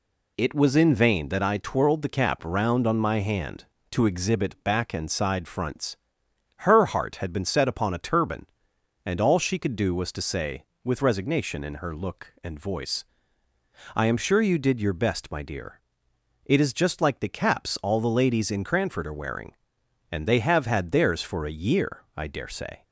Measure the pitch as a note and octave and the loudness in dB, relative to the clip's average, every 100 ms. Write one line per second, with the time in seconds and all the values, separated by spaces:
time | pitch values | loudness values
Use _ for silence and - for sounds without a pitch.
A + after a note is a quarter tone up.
0 | _ _ _ - A#2 D3 C#3+ C#3+ E3 G#2+ | _ _ _ -2 -2 4 4 6 6 6
1 | A#2+ F#2 C#2 F#2+ G2 G#2 - C3 C#3+ D#3 | 4 4 0 0 0 -2 -2 2 2 2
2 | C#3 - A2+ C2 E2 F#2+ A2+ B2 A2+ A2 | -2 0 0 0 -2 0 2 2 2 2
3 | G#2+ A2 G2+ G2+ C#2 G1+ - _ _ - | 0 0 0 -4 -4 -10 -20 _ _ 2
4 | A2 F2+ F#2 A2+ G2 - - G#2+ A#2 F2 | 2 2 0 0 0 -2 -2 0 -2 -6
5 | D#2+ - G2 F#2+ E2 - D#2+ - - - | -4 -2 0 0 -4 -6 -6 -6 -10 -12
6 | _ _ _ _ _ _ F3+ A3 F3+ F#2 | _ _ _ _ _ _ 4 6 6 0
7 | A1+ - F#2+ F#2 F#2 D3 C3 - G#2+ F2 | -4 -6 -4 -2 0 2 2 0 -2 -2
8 | - E3 D#3+ - - _ _ _ _ _ | -2 -2 0 -6 -12 _ _ _ _ _
9 | G2+ F2 A2+ E3+ - - D#3 G#2 G2 F2 | -6 0 4 4 2 -2 -4 0 0 0
10 | F2+ - - F#2+ D2+ C2 _ _ B2 B2 | -4 -4 -4 -2 -4 -6 _ _ -4 0
11 | C3+ G2 F#2+ D#3+ - D2+ D2 C#2+ F2 D#2 | 2 0 -2 -2 -4 -6 -8 -6 -8 -6
12 | F#2 - - _ F2 D2+ F#2+ E2+ C2 - | -6 -8 -20 _ -12 -8 -8 -6 -6 -8
13 | - _ _ _ _ _ _ _ - - | -10 _ _ _ _ _ _ _ -6 0
14 | A2 A#2 - G3+ G#3+ E3+ C3+ B2 G2+ E2+ | 2 2 2 2 4 2 2 2 0 0
15 | A2+ - - D2+ D2 C#2+ G#1+ - _ _ | -2 -2 -8 -8 -8 -10 -10 -18 _ _
16 | _ _ _ _ - C#3 C#3+ - F3 - | _ _ _ _ 2 4 4 2 0 2
17 | D#3 - G#2 - G#3+ - - - G2+ A2 | 0 0 -6 -2 -2 0 -4 -6 0 0
18 | A#2 A2+ C3 A2+ G#2+ G2+ G2 F3+ G3 - | 2 4 4 2 0 -2 0 0 0 -4
19 | D#2 D2+ C#2+ G#1 G#1+ _ _ _ _ _ | -6 -6 -8 -8 -12 _ _ _ _ _
20 | _ D#2+ D#2 A#2+ B2+ E3+ B2 A2+ F2 C#3+ | _ -4 2 2 4 2 2 -2 2 2
21 | C#3 E2 - F2 D2+ D#2 F#2+ F#3 - - | 2 0 -4 -4 -4 -4 0 0 -2 -8
22 | _ - D#2 D2 B1 - - G1+ _ | _ -10 -8 -8 -10 -10 -10 -12 _